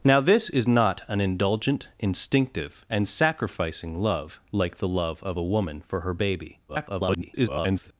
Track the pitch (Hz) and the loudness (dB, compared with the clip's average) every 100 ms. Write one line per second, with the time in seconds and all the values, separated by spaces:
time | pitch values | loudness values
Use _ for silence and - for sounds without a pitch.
0 | 135 139 139 226 - 131 113 120 107 90 | 6 4 6 4 4 0 4 4 4 0
1 | - 101 98 92 98 107 135 143 - - | -4 0 0 2 0 2 0 -2 -6 -4
2 | 101 92 - 135 127 - 73 - _ 107 | -2 -2 0 2 0 -4 -8 -12 _ -2
3 | 101 - 160 156 107 - 82 - 82 82 | 0 2 0 0 -6 -2 -4 -4 -8 -2
4 | 107 82 78 - _ 101 87 - 95 90 | 0 -2 -4 -16 _ -2 -2 -2 -2 0
5 | 82 78 98 87 87 107 87 76 - 92 | -2 -4 -6 -4 0 0 -2 -6 -6 -6
6 | 87 90 101 90 82 - _ - - 98 | -4 -2 -2 -2 -8 -18 _ -10 -6 -4
7 | 90 90 90 - 117 - 87 98 - | -2 -2 -4 -2 -2 0 0 -2 -4